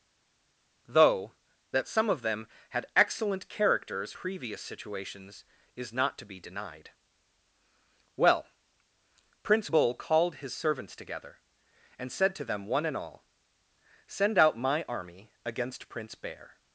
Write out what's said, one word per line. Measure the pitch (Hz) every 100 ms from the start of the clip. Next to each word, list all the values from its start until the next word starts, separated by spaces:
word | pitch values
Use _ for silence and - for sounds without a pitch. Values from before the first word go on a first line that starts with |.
| _ _ _ _ _ _ _ _ -
Though, | 139 151 101 107 _ _ _ _
that | 131 127
some | - 226
of | 151
them | 113 107 110 - _
had | 123 -
excellent | 175 202 - 214 190 -
characters | - 208 113 - 98 101
previous | - 180 190 120 101
situations | - 110 107 98 98 98 95 - _ _ _ -
is | 123
not | 120 135 -
to | 101
be | 95
denied. | 87 95 98 78 78 _ _ _ _ _ _ _ _ _ _ _ _ -
Well; | 165 95 - _ _ _ _ _ _ _ _ _
Prince | - 220 -
Bull | 156 123
called | 123 - 156 175 143
his | 135
servants | - 156 139 104 -
together, | 90 82 76 - _ _ _ _ _ -
and | 127
said | - 190 180
to |
them | 117 104 101
one | 131 160
and | 120
all, | 82 58 _ _ _ _ _ _ _ _ _
'Send | - 202 196
out | 156 113
my | 131 151 -
army | 117 90 90 110 _
against | 123 117 123 - -
Prince | 123 110 -
Bear. | 92 78 - - _